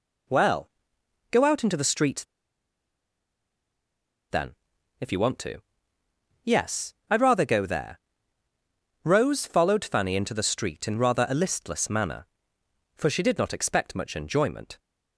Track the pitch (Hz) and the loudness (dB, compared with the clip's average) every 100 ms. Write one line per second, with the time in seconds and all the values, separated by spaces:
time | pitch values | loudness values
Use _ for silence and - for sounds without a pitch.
0 | _ _ _ 135 190 80 - _ _ _ | _ _ _ 2 4 2 -4 _ _ _
1 | _ _ _ 233 285 302 220 160 139 - | _ _ _ 2 4 2 0 0 -2 2
2 | 147 - - _ _ _ _ _ _ _ | 0 0 -14 _ _ _ _ _ _ _
3 | _ _ _ _ _ _ _ _ _ _ | _ _ _ _ _ _ _ _ _ _
4 | _ _ _ 80 67 - _ _ _ _ | _ _ _ -4 -4 -12 _ _ _ _
5 | 131 92 117 - 65 - _ _ _ _ | -4 0 0 0 -10 -12 _ _ _ _
6 | _ _ _ _ - 220 82 - - _ | _ _ _ _ 0 0 0 -8 -10 _
7 | _ 220 262 208 147 110 92 82 55 - | _ 2 4 4 2 2 2 -4 -6 -16
8 | _ _ _ _ _ _ _ _ _ _ | _ _ _ _ _ _ _ _ _ _
9 | 151 196 269 285 - 180 175 208 - 113 | 2 4 4 0 0 2 4 2 0 -2
10 | 95 95 101 107 101 - 101 76 - 107 | 0 0 -2 -2 -2 -2 -4 -4 -6 0
11 | 123 123 120 135 185 - - 85 - 110 | 0 2 0 0 -2 -4 -6 -6 -2 -2
12 | 92 57 - _ _ _ _ _ _ - | -2 -6 -14 _ _ _ _ _ _ -2
13 | 156 - 196 - 98 - - 175 - 98 | -2 0 0 0 -2 -2 -2 -2 -2 -8
14 | - 78 76 139 135 57 53 - _ _ | -6 -8 -2 -2 -2 -4 -16 -20 _ _
15 | _ | _